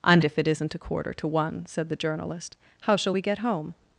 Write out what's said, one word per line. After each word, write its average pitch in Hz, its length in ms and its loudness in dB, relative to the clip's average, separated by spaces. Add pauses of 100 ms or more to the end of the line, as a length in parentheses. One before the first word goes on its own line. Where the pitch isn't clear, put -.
"I'm 175 220 8
if 151 140 0
it 156 80 2
isn't 156 280 0
a 170 40 -8
quarter - 360 -6
to - 120 -6
one," 156 400 -2
said 160 220 -6
the 156 80 -4
Journalist. 165 600 -6 (240)
"How 208 160 4
shall 190 180 0
we 190 80 0
get 202 200 -2
home?" 175 340 -2 (240)